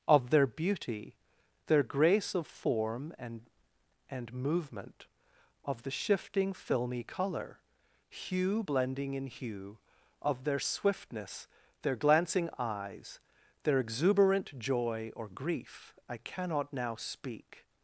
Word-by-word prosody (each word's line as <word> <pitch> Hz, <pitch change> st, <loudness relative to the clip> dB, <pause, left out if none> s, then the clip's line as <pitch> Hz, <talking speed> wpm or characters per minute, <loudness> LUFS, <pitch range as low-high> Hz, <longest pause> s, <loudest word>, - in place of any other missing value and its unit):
Of 145 Hz, -5 st, +7 dB
their 140 Hz, -1 st, +7 dB
beauty, 150 Hz, -, -3 dB, 0.5 s
their 150 Hz, -2 st, +6 dB
grace 160 Hz, -, +4 dB
of 175 Hz, -4 st, -1 dB
form 115 Hz, +8 st, -2 dB
and 115 Hz, -2 st, -9 dB, 0.7 s
and 120 Hz, -3 st, -7 dB
movement, 135 Hz, -, -3 dB, 0.6 s
of 135 Hz, -4 st, -4 dB
the 135 Hz, -, -5 dB
shifting 195 Hz, +3 st, +1 dB
filmy 125 Hz, -7 st, -1 dB
colour, 185 Hz, -, -4 dB, 0.5 s
hue 190 Hz, +4 st, -1 dB
blending 135 Hz, -6 st, -1 dB
in 135 Hz, 0 st, -3 dB
hue, 105 Hz, -5 st, -9 dB, 0.4 s
of 135 Hz, -3 st, -1 dB
their 140 Hz, -2 st, +1 dB
swiftness, 120 Hz, -, -2 dB, 0.3 s
their 130 Hz, -, +1 dB
glancing 165 Hz, -, +4 dB
eyes, 105 Hz, -5 st, -5 dB, 0.4 s
their 140 Hz, -3 st, +4 dB
exuberant 185 Hz, -, +4 dB
joy 115 Hz, -2 st, -1 dB
or 115 Hz, -, -7 dB
grief 140 Hz, -, -6 dB
I 120 Hz, -, -5 dB
cannot 150 Hz, +3 st, -3 dB
now 120 Hz, -4 st, -3 dB
speak. -, -, -8 dB
135 Hz, 115 wpm, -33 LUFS, 120-170 Hz, 0.7 s, Of